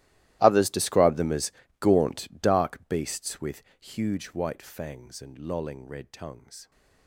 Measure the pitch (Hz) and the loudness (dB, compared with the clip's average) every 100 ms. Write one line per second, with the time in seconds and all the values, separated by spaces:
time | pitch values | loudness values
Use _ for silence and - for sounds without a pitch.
0 | _ _ _ _ 110 101 95 95 - 98 | _ _ _ _ 6 6 2 -2 0 4
1 | 85 76 80 76 - _ _ _ 101 92 | 4 4 -2 -2 -6 _ _ _ 4 4
2 | 71 - - - 104 95 82 - _ 85 | 2 -6 -16 -2 2 2 2 -6 _ -4
3 | 76 - - - 76 - _ _ - - | -4 -8 -12 -8 -10 -10 _ _ -14 -6
4 | 107 98 - 87 85 - - - 80 65 | -4 -4 -8 -6 -6 -8 -16 -12 -12 -12
5 | 62 - 69 64 78 85 76 67 65 71 | -18 -18 -18 -14 -8 -6 -6 -12 -14 -16
6 | 65 - 80 60 62 - - _ _ _ | -16 -16 -16 -16 _ -20 -20 _ _ _